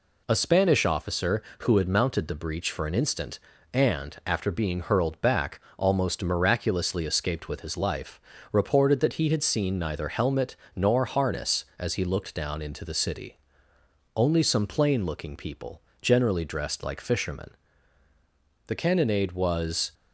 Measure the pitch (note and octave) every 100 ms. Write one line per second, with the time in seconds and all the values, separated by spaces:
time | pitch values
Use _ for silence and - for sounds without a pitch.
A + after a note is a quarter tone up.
0 | _ _ - A#2 - F3 G3 C#3 F#2+ D#2
1 | - - F2 G#2 - - - G#2 F2+ G2
2 | C3 - D#2+ D#2+ D#2+ D#2+ - - D#2 F#2
3 | D3+ - D2 - - _ _ B2 C3+ D2+
4 | C#2+ - - E2+ G#2+ F2+ G2+ F2 E2+ G2
5 | E2 D#2+ A#2+ A2 C#2+ - - - F#2+ F#2+
6 | F#2 - F2 F2 F2+ A#2 A#2 F2+ - F2+
7 | D#2 - - E2+ - D2+ - - F#2+ D2
8 | - - - - - G#2+ G2+ C#3 C#3 C3+
9 | D#3 - D#3+ D#3 - A#2 F#2+ F#2+ D#2+ D2+
10 | D2 - B2 C3+ B2+ - - - G2 B2
11 | B2+ - C3+ B1 A#1+ - - - F2 -
12 | F2+ F#2 - - D2+ D2+ D2+ C#2+ E2 D#2+
13 | - D2+ G1+ _ _ _ _ _ _ _
14 | _ - C3 E3 D#3 A2+ G#2 - D3 C3
15 | F2+ D2+ D2+ C#2+ D#2+ C#2 B1 - _ _
16 | - B2 B2 F2+ D#2 D2+ D2 - C#2+ C#2+
17 | - A#2+ - C#2+ - - _ _ _ _
18 | _ _ _ _ _ _ - A2 E3 F#3
19 | B2+ G2+ F#2+ F2+ F2+ E2+ E2 D#2+ - _
20 | _